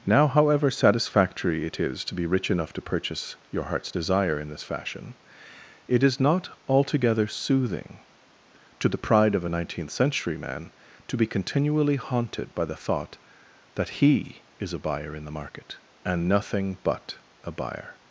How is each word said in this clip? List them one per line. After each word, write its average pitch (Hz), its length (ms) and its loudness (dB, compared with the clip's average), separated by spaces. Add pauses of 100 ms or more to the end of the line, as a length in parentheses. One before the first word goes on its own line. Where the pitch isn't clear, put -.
Now, 127 220 6
however 147 440 4
satisfactory 95 920 2
it - 140 -6
is 69 260 -2
to - 100 -8
be 87 100 0
rich 90 240 0
enough 87 240 0
to - 80 -6
purchase - 540 -6 (160)
your 82 140 -4
heart's 82 260 -4
desire 90 500 0
in 76 100 -6
this 76 140 -10
fashion, - 520 -10 (720)
it 123 160 4
is 135 160 2
not 156 380 2 (100)
altogether 123 600 4
soothing 120 760 -2 (760)
to - 80 0
the 95 100 2
pride 107 380 4
of 87 80 0
a 87 60 -4
nineteenth 85 440 -4
century 123 460 0
man 71 340 -10 (360)
to 117 100 -4
be 113 100 4
continually 147 720 0
haunted 117 560 -4
by 85 120 -2
the 80 120 -6
thought 80 400 -4 (580)
that - 260 -4
he 143 420 2 (160)
is 90 140 -6
a 80 60 -6
buyer 76 360 -6
in 76 100 -10
the 76 60 -10
market - 480 -12 (260)
and 87 240 0
nothing 98 540 0
but - 340 -2 (260)
a 87 80 -8
buyer. - 480 -10 (120)